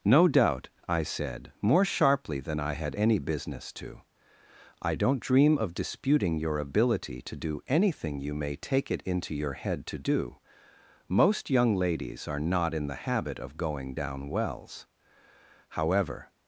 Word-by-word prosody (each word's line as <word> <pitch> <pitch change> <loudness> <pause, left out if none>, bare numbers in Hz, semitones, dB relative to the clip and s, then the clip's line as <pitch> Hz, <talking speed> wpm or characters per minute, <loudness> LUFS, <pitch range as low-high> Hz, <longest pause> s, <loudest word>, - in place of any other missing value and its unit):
"No 145 - +8
doubt," 105 - +3 0.2
I 85 -2 +1
said, 60 -5 -5
more 165 - +5
sharply 140 - +2
than 75 +3 -4
I 75 0 -2
had 75 0 -4
any 105 0 +3
business - - -5
to. - - -11 0.8
"I - - 0
don't 135 0 +2
dream 140 +5 +5
of 90 -6 -3
disputing 130 - +1
your 75 -1 -1
ability 85 - 0
to - - -8
do 75 -3 -4
anything 140 - +1
you 75 +1 -4
may 75 -1 -3
take 135 - -1
it - - -3
into 90 -4 -3
your 75 -2 -3
head - - -4
to - - -6
do. - - -1 0.7
Most 200 - +3
young 120 -5 +4
ladies 90 -3 -2
are 75 -1 -3
not 85 +1 +1
in 75 -2 -2
the 70 - -8
habit - - -1
of 70 - -10
going 75 -6 -4
down 70 +1 -5
wells, - - -4 0.8
however." 85 +1 -1
85 Hz, 160 wpm, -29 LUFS, 75-120 Hz, 0.8 s, No